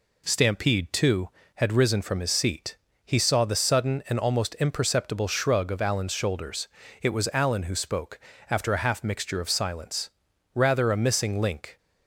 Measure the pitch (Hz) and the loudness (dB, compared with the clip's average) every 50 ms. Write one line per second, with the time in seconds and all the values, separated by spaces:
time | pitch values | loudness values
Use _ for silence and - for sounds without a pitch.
0 | _ _ _ _ _ - - - 135 113 104 - - 143 120 98 87 - - - | _ _ _ _ _ -4 2 4 4 4 4 2 2 2 2 2 0 -2 -2 2
1 | - 139 110 92 92 - _ - - _ _ - 123 104 107 123 131 117 113 104 | 4 4 4 2 0 -6 _ -20 -20 _ _ -2 -2 2 4 4 4 4 2 -2
2 | - - 95 90 87 85 - - - 117 78 - _ - - _ _ _ _ _ | -2 -2 -4 -4 -2 -2 -2 0 0 -2 -2 -4 _ -16 -16 _ _ _ _ _
3 | _ - - 120 - - 139 123 117 104 104 - - - 139 131 123 135 135 139 | _ -2 0 0 2 2 2 2 2 2 0 -2 2 2 2 2 2 0 -4 -4
4 | - - 123 117 - 123 123 120 110 - - - 147 147 - - 127 - - 127 | -2 -4 -2 0 0 2 2 0 0 -2 -2 -2 -2 -2 0 -2 -2 0 0 -2
5 | - - 110 104 107 98 - - - 143 123 101 92 90 98 92 110 101 101 98 | -2 -2 -4 -4 -2 -2 -2 -2 2 2 2 2 2 -2 -2 -2 0 0 0 -2
6 | 95 92 - - - 101 95 87 85 69 - - - _ _ - - - - - | -2 -4 -4 -2 -2 -2 -2 -2 -6 -8 -8 -10 -10 _ _ -20 -20 -20 -16 -4
7 | - 127 101 110 101 - - 135 139 135 120 101 87 85 95 - - - 107 87 | -4 -2 0 0 -2 0 0 0 0 0 0 -2 -2 -4 -4 -6 -4 -4 -4 -4
8 | 76 _ - - - - - - - - 120 107 - 117 104 90 110 123 110 - | -4 _ -16 -20 -20 -20 -20 -20 -6 -4 -4 -2 0 0 -2 0 0 -2 -2 -2
9 | - 107 101 - - - - 92 85 - - - 107 90 87 82 82 - - - | -4 -4 -4 -4 -4 -6 -4 -4 -2 -2 -2 -2 -2 -4 -4 -8 -10 -8 -8 -8
10 | - - _ _ _ _ _ _ _ _ _ 123 127 135 135 127 123 113 104 104 | -8 -8 _ _ _ _ _ _ _ _ _ 2 2 4 4 4 4 2 2 4
11 | 113 127 120 - - 104 101 101 107 104 82 73 - - - _ _ _ _ _ | 2 2 2 2 0 -2 0 0 0 0 -2 -4 -12 -18 -20 _ _ _ _ _
12 | _ | _